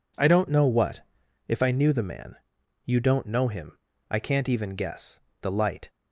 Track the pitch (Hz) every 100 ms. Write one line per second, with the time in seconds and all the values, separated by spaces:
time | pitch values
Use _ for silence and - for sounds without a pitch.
0 | _ - 151 175 185 147 143 117 101 -
1 | _ _ _ _ - 113 131 127 151 131
2 | 98 - - - _ _ _ _ - 123
3 | 131 135 - 117 127 104 76 _ _ _
4 | _ 107 - 139 131 120 101 95 90 -
5 | - - _ _ 98 101 107 - - _
6 | _